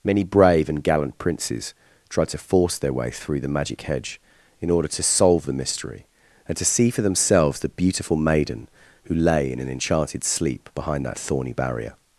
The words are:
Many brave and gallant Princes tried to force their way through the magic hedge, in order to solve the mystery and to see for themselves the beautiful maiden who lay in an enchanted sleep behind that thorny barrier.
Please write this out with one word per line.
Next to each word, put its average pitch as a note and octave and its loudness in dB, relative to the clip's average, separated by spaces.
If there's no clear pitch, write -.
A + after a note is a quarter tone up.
Many G2+ 2
brave F2+ 6
and D2+ -4
gallant D2+ 0
Princes - -6
tried D#2+ -2
to - -10
force F2+ 0
their C#2 -2
way B1 -4
through C#2+ -6
the C2 -6
magic C#2+ -4
hedge, - -6
in E2+ -2
order E2+ 2
to - -6
solve F2 4
the C#2 -4
mystery C2 -8
and E2 -4
to - -6
see A#2+ 4
for - -2
themselves F2+ 2
the D2 -4
beautiful - 0
maiden D#2 0
who E2+ -2
lay D#2+ 2
in B1 -6
an C2 -6
enchanted C#2+ -4
sleep - -2
behind C#2+ -4
that A#1+ -8
thorny C2 -4
barrier. A#1+ -4